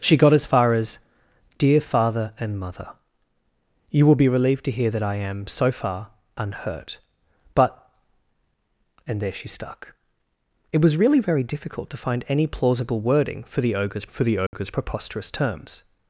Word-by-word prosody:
She 165 -7 +7
got 150 0 +8
as 150 0 +4
far 120 -2 +5
as: 115 0 -1 0.6
"Dear 145 +2 +6
Father 115 -5 0
and 105 -3 -5
Mother, 90 -2 -11 1.0
You 145 0 +5
will 150 - +9
be 140 -2 +5
relieved 130 +2 +2
to 135 - -1
hear 120 -1 0
that 110 -1 -3
I 100 -1 -2
am, 100 0 -6
so 125 +6 +1
far, 95 -4 -7 0.3
unhurt. 105 -5 -8 0.6
But" - - +2 1.2
and 105 - -5
there 100 -2 -3
she - - -10
stuck. - - -3 0.8
It 155 - +2
was 160 -2 +5
really 255 - +5
very 170 - 0
difficult 140 +4 -8
to - - -11
find 120 -1 -3
any 150 +3 +1
plausible 125 -4 -1
wording 130 +4 0
for 140 - -4
the 120 -4 0
Ogre's 100 +1 -4
for 115 +6 -3
the 110 -4 +1
Ogre's 95 0 -5
preposterous - - -5
terms. - - -4
125 Hz, 165 wpm, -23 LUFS, 105-145 Hz, 1.2 s, will